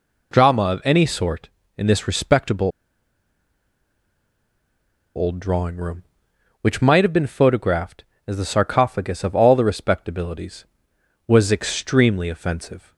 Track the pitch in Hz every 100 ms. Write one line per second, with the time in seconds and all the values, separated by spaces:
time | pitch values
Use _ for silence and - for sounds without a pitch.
0 | _ _ _ 127 135 123 95 92 135 165
1 | 160 - 87 80 - _ _ - 104 101
2 | - - - 135 - 98 95 - _ _
3 | _ _ _ _ _ _ _ _ _ _
4 | _ _ _ _ _ _ _ _ _ _
5 | _ - 87 90 95 90 87 87 87 87
6 | _ _ _ _ _ _ - - 131 160
7 | 190 165 143 - 135 120 98 85 85 _
8 | _ _ - 98 95 107 98 - 123 -
9 | 95 90 95 98 117 127 110 92 - 92
10 | - 90 87 87 92 - _ _ _ _
11 | _ _ - 113 101 107 - - - 131
12 | 120 95 87 82 90 85 - 90 _